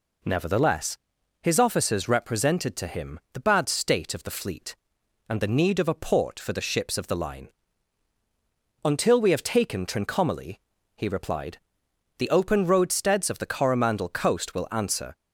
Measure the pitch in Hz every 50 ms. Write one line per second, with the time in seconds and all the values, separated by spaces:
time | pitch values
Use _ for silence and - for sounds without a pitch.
0 | _ _ _ _ _ - 95 90 - 82 95 110 156 147 92 76 - - - _
1 | _ _ _ _ _ _ _ _ - 170 165 190 247 233 - 180 - - 113 98
2 | - - 120 117 - - 117 107 120 143 165 175 - 127 - - 95 85 - 90
3 | 76 69 73 78 _ _ _ 127 - 214 208 185 139 - - - - - 139 90
4 | 82 - - 95 - 95 - - - 104 78 - _ - - _ _ _ _ _
5 | _ _ _ _ _ - 113 104 104 101 110 139 165 196 202 180 170 160 156 _
6 | - - 208 151 87 60 - - - - 95 92 - - - 113 - - - -
7 | 92 - 98 87 82 71 69 67 65 - _ _ _ _ _ _ _ _ _ _
8 | _ _ _ _ _ _ _ _ _ _ _ _ _ _ _ _ - 156 147 139
9 | - 220 240 247 214 190 160 127 - - - 240 226 - - 95 92 - - 101
10 | 101 - - - 180 135 87 67 67 76 95 _ _ _ _ _ _ _ _ -
11 | 113 101 95 90 - - 87 76 69 76 - - _ _ _ _ _ _ _ _
12 | _ _ _ - 123 - 151 175 190 - 214 208 190 170 190 185 185 180 - -
13 | - 202 196 202 - - 107 - - _ - - 139 131 127 123 120 113 107 101
14 | 95 87 - - - 180 107 85 - - - 92 82 - 110 113 104 90 - -
15 | - 64 - _ _ _